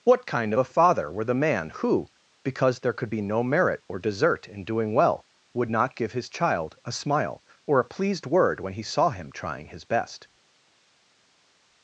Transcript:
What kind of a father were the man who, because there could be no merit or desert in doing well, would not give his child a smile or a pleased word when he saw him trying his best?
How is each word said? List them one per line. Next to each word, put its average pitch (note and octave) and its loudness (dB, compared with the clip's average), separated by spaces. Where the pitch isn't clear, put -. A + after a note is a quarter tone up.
What B3 6
kind A#2 -2
of A2 4
a B2+ 4
father C#3+ 2
were G#2+ -4
the B2 0
man B2 0
who, C3 -2
because C3 0
there B2 0
could A2 -6
be A2 -2
no G#2 0
merit C3 0
or G2 -8
desert A2 0
in G2+ -12
doing A2 -2
well, C3 2
would A#2+ -2
not A#2 0
give A2+ -4
his B2 -6
child F#2+ -2
a A#2 -10
smile C#3+ -2
or C#3 4
a A#2 2
pleased G3 -4
word B2 2
when F#2+ -6
he G#2+ -8
saw D#3 0
him E2+ -8
trying D#2 -10
his E2+ -16
best? - -4